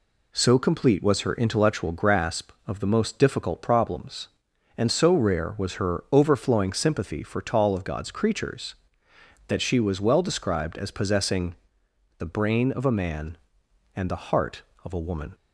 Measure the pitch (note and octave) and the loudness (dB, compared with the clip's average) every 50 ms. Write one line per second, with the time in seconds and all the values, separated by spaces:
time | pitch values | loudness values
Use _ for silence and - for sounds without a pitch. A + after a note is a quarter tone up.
0 | _ _ _ _ _ _ _ - - B2 B2 C3 - F3 E3 - - C3+ G2+ E2 | _ _ _ _ _ _ _ 0 4 4 4 6 4 2 0 2 4 2 2 4
1 | - G2+ G2 - - G2 - - A#2 A2 - G#2+ G#2 G#2+ - - - E2 E2+ E2 | 2 2 2 2 0 -4 -2 0 -2 0 2 4 4 4 2 0 -6 -6 -4 0
2 | - G#2 G2+ F#2 E2 E2 - - - - - _ _ - G2+ G2 - G2 G#2+ A2+ | 2 4 4 4 2 -2 -4 -8 -12 -14 -20 _ _ -10 -8 -4 -2 2 2 2
3 | A2 - - _ C#3 C3+ - A2 - F#2 E2 - - - A#2+ A#2 A2 - F2 - | 0 0 2 _ 2 2 2 -2 -4 -4 -6 -6 0 2 2 2 2 0 -4 -10
4 | - - - - - _ _ _ _ _ _ _ _ _ _ - A#2 A2+ - - | -10 -14 -14 -14 -16 _ _ _ _ _ _ _ _ _ _ -2 -2 0 2 4
5 | D#3+ E3+ F#3 E3 A2+ G#2 F#2 E2 E2 E2+ G#2+ G#2+ F#2+ F2+ - - G2 F2+ F2 - | 4 4 4 4 4 2 2 0 -2 -4 -4 -4 -4 -4 -4 -2 -2 -2 -2 -4
6 | - _ - C#3 D3+ D#3 C#3+ B2 - - A#2+ G#2+ F#2+ F#2+ F#2+ - - D#3 D3+ - | -2 _ 4 4 6 6 2 2 2 2 2 2 2 0 -2 0 -2 0 0 -2
7 | G2+ - D#2 D2 - - - F#2+ - - - A2+ G#2 G#2 G2 F2+ F#2 - C#2+ A#1 | -4 -6 -6 -8 -8 -8 -8 -10 -6 0 0 2 2 2 0 -2 -4 -6 -6 -6
8 | - - - - - A3 G#3+ - - - - - - - - _ _ _ _ _ | -8 -8 -6 -2 -2 0 0 -2 -6 -8 -8 -12 -14 -14 -16 _ _ _ _ _
9 | _ _ _ - - - _ _ - - G2 F2+ - - - B2 A2 G2+ F#2+ F#2 | _ _ _ -20 -20 -20 _ _ -6 -4 -4 -2 0 0 2 2 2 2 0 0
10 | G2+ A2 C3+ E3+ F3+ - - - - G2+ E2+ D#2+ D#2 E2 - - G2+ - - - | 2 2 2 2 0 -2 -6 -6 -4 -4 -2 -2 -4 -6 -8 -10 -10 -10 -6 -6
11 | G#2+ F#2+ G#2 G2 - - G2 F#2 F2+ F2 F2 _ _ _ _ _ _ _ _ _ | -2 0 0 0 0 0 -2 -2 -2 -4 -6 _ _ _ _ _ _ _ _ _
12 | _ _ _ _ F2 D#2 - G#2+ G#2 G#2 A2 A#2 B2 C3+ - - C3 C#3 A#2 G2+ | _ _ _ _ -12 -6 -2 -2 0 2 2 2 0 0 -2 0 0 0 0 0
13 | F2+ E2+ D#2 D2+ D2+ D#2 E2+ _ _ _ _ _ _ _ _ _ _ _ _ G#2 | -2 -2 -4 -6 -8 -10 -12 _ _ _ _ _ _ _ _ _ _ _ _ -6
14 | F#2 F2 F2 - - - - C#3 D2+ - - - _ _ _ _ _ - - F2 | -4 -4 -4 -8 -4 -2 -2 -2 -2 -2 -8 -16 _ _ _ _ _ -8 -8 -6
15 | D#2+ E2+ F2 D2+ C#2+ - G2 _ _ _ | -6 -6 -6 -8 -8 -10 -14 _ _ _